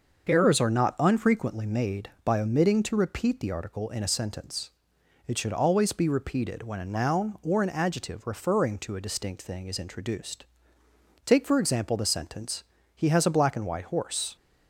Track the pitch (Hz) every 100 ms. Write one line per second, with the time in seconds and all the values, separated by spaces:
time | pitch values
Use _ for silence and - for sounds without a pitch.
0 | _ _ - 165 226 139 120 117 123 -
1 | 160 220 226 220 123 110 107 113 113 101
2 | 107 _ - 110 107 127 180 214 208 214
3 | 185 - 233 254 95 85 - - 110 117
4 | 101 - 107 - - - - _ _ _
5 | _ _ - 120 113 82 147 196 208 -
6 | 165 139 - 131 117 - 117 104 90 107
7 | 131 170 208 202 156 202 190 151 180 147
8 | - 87 - 107 - 208 135 101 - 98
9 | 104 - 101 90 - 92 92 92 92 -
10 | 101 98 - - - _ _ _ _ _
11 | _ _ - 262 269 277 185 120 113 110
12 | 107 - 78 107 113 - _ _ _ _
13 | 160 170 170 156 139 120 101 85 - 170
14 | - - - - _ _